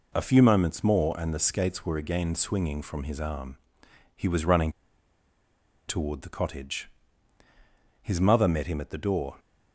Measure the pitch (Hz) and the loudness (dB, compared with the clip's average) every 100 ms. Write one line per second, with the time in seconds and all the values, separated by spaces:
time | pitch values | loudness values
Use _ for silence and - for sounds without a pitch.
0 | _ - - 131 123 101 87 - 104 101 | _ -6 4 8 8 6 2 0 0 2
1 | 78 82 82 78 - - 92 - 92 78 | 0 -2 -4 -2 -2 0 -4 -4 -6 -6
2 | 78 87 85 85 - 101 85 73 - 76 | -2 -2 -2 -4 -2 -2 -2 -4 -6 -8
3 | 69 73 76 73 65 67 _ _ - - | -8 -6 -6 -6 -10 -16 _ _ -20 -20
4 | _ _ 95 85 82 87 80 - _ _ | _ _ -2 0 2 4 2 -4 _ _
5 | _ _ _ _ _ _ _ _ - 90 | _ _ _ _ _ _ _ _ -8 -6
6 | 76 73 87 - 85 71 67 - - _ | -4 -6 -10 -6 -6 -6 -10 -12 -12 _
7 | _ _ _ _ _ _ - _ _ _ | _ _ _ _ _ _ -20 _ _ _
8 | - 87 95 113 98 80 71 78 71 78 | -6 2 4 6 4 2 -2 -6 -6 -6
9 | 101 92 67 - _ _ _ | -2 -2 -4 -12 _ _ _